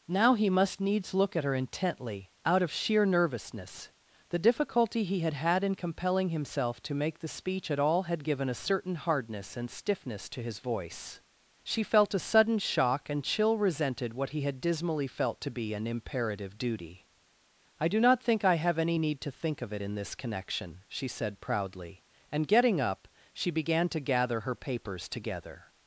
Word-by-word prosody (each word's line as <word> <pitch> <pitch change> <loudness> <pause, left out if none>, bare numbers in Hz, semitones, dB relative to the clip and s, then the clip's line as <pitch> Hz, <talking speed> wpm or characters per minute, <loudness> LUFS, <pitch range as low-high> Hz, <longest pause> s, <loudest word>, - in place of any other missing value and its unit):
Now 210 +9 +6
he 215 -4 +3
must 190 +1 +3
needs 200 -1 0
look 195 0 +2
at 165 - +1
her 140 -1 +1
intently, 125 - -4
out 180 +3 +4
of 170 - -1
sheer 215 -1 +3
nervousness. 175 - -1 0.4
The 175 - -1
difficulty 235 - +3
he 195 -1 -1
had 165 -2 0
had 170 +6 +2
in 195 -1 +1
compelling 185 +1 -1
himself 140 -6 -2
to 145 - -4
make 150 +2 -2
the 165 - -6
speech 185 +3 -4
at 145 -1 0
all 160 +6 +4
had 170 -4 -3
given 140 -3 -1
a 125 - -2
certain 185 +4 -1
hardness 125 - -3
and 120 0 -5
stiffness 125 - -4
to 125 - -7
his 115 -4 -6
voice. 115 -9 -6 0.4
She 220 - 0
felt 210 -1 +5
a 195 - +2
sudden 220 +3 +5
shock 135 -9 +1
and 145 -1 -2
chill 220 +8 +3
resented 140 - 0
what 135 +3 -3
he 150 0 -3
had 140 -2 -3
dismally 165 -4 0
felt 130 - -2
to - - -4
be 115 -3 -4
an 105 +1 -4
imperative 110 -4 -4
duty. 100 -8 -5 0.7
"I 160 - +3
do 210 +6 +2
not 250 +1 +6
think 225 -3 +2
I 185 -2 +6
have 170 0 +1
any 165 +1 +2
need 155 -3 0
to 145 - -4
think 155 0 -4
of 105 -3 -6
it 100 -1 -4
in 100 +1 -4
this 100 -1 -5
connection," 95 -5 -6
she 130 - -4
said 105 -4 -4
proudly. 95 -2 -5 0.3
And 150 0 0
getting 225 - +6
up, 95 -7 -2 0.3
she 175 - -1
began 165 +1 +1
to 160 - -2
gather 125 -4 +1
her 125 +2 -3
papers 105 - -6
together. - - -8
155 Hz, 190 wpm, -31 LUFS, 120-185 Hz, 0.7 s, Now